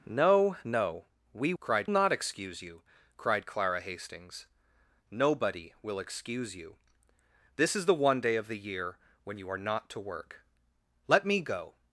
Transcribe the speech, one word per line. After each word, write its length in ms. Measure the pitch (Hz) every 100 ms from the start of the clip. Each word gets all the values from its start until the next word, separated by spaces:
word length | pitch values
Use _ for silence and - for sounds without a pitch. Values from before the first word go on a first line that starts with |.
"No, 520 | - 113 170 196 196 180
no, 420 | 117 117 95 85 - _ _
we 200 | 104 147 180
cried 280 | - 104 104
not 240 | 196 196
excuse 480 | 139 - - 95 85
you," 220 | 87 82 _ _ _ -
cried 280 | 120 104
Clara 360 | - - 95 90
Hastings. 640 | 95 87 - 87 90 - - _ _ _ _ _ _
"Nobody 640 | 104 143 143 107 90 82 _
will 160 | 107 98
excuse 560 | 92 - - 120 117
you. 220 | 90 80 - _ _ _ _ _ _ _ -
This 180 | 165
is 100 | 208
the 100 | 180
one 260 | 165 139 131
day 140 | 117
of 120 | 113 107
the 100 | 107
year 400 | 101 92 90 - _ _
when 140 | - 104
you 120 | 95
are 80 | 95
not 320 | 101 107 _
to 80 | 113
work. 460 | 101 85 - - _ _ _ _ _ _ -
Let 180 | 185
me 160 | 196 202
go." 340 | 147 92 82 _ _